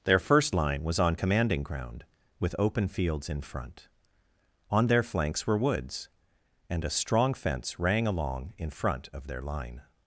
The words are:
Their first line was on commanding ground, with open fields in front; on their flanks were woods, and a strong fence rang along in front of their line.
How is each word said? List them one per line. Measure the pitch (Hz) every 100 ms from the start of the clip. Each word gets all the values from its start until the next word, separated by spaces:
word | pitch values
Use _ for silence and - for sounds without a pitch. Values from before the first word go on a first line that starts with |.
Their | - 95
first | - 147 143
line | 92 73 69
was | 80 85
on | 87
commanding | 82 92 104 117 76
ground, | 71 71 62 57 - _ _ _
with | 87 -
open | 104 110 95
fields | - 87 78 73
in | 73
front; | 69 - 64 - - _ _ _ _ _ _ _ _
on | 104 113
their | 120
flanks | 113 87 76 82 -
were | 107
woods, | 131 90 65 - - _ _ _ _ _ _
and | 87
a | 76
strong | - - 113 131
fence | 131 87 65 - -
rang | 87 110 113
along | 90 71 65 67 -
in | 80
front | - 104 67 -
of | 71 71
their | 64
line. | 71 73 64 67 - _